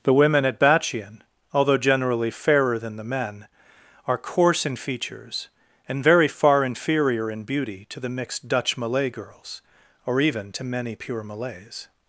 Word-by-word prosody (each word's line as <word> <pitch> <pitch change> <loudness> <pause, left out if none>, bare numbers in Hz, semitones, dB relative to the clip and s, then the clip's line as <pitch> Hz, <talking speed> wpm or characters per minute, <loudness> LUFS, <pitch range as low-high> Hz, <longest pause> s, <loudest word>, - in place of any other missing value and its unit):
The 135 - +4
women 145 0 +5
at 130 - -1
Batchian, 120 -8 +3 0.3
although 140 -1 +4
generally 125 -3 +1
fairer 135 -6 +2
than 110 -1 -10
the 110 - -10
men, 110 -4 -6 0.6
are 125 - +1
coarse 175 +2 +2
in 140 -4 -3
features, 125 0 -7 0.4
and 135 0 -5
very 165 0 +7
far 140 -1 +4
inferior 130 -3 0
in 110 0 -8
beauty 110 -6 -5
to - - -10
the 125 - -6
mixed 125 0 -6
Dutch 125 +2 0
Malay 125 +2 -1
girls, 110 -4 -13 0.5
or 125 +1 +1
even 110 -9 0
to 130 - -6
many 125 -3 -5
pure 115 0 -8
Malays. 105 0 -11
125 Hz, 160 wpm, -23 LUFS, 115-140 Hz, 0.6 s, very